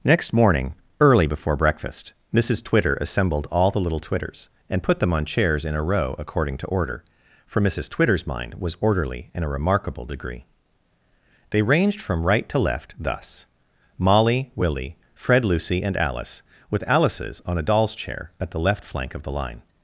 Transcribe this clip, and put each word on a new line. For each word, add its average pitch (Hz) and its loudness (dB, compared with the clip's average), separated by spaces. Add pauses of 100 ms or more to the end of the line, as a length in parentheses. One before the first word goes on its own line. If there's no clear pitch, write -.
Next - 2
morning 85 4 (260)
early 123 6
before 76 -2
breakfast - -2 (180)
Missus 113 2
Twitter 78 2
assembled 76 0
all 90 4
the 98 0
little 80 -2
Twitters, - -6 (220)
and 92 -2
put 175 0
them 87 2
on 76 0
chairs 78 0
in 78 -2
a 78 -2
row 80 -2
according 76 -4
to - -8
order, 71 -4 (420)
for - -2
Missus - 0
Twitter's 117 0
mind 60 -8
was 85 -6
orderly 78 0
in 87 -4
a 76 -2
remarkable 71 -2
degree. 62 -10 (1040)
They 107 2
ranged 165 2
from 82 -2
right 101 2
to - -2
left 71 -2
thus: - -8 (520)
Molly, 113 4
Willie, 71 -2 (180)
Fred, 123 2
Lucy, 90 2
and 95 -2
Alice 64 -4 (260)
with 107 0
Alice's 123 0
on 87 -2
a 82 0
doll's 107 2
chair - -10
at 90 -6
the 85 -4
left 95 0
flank - -6
of 69 -10
the 71 -6
line. 65 -6 (200)